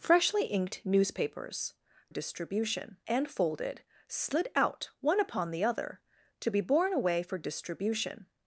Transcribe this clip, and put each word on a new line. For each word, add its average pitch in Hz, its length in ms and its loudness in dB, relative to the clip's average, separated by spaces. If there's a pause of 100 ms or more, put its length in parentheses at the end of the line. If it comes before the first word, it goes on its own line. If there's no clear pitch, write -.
Freshly 359 460 4
inked 185 360 -2
newspapers, - 920 0 (320)
distribution 196 960 -4
and 269 240 0
folded, - 520 -2 (260)
slid - 480 -2
out - 360 0 (100)
one 330 180 2
upon 185 320 -2
the 165 140 0
other - 360 -2 (380)
to - 100 0
be 202 120 2
borne 311 320 2
away 175 280 2
for 180 160 -4
distribution. 180 920 -4 (200)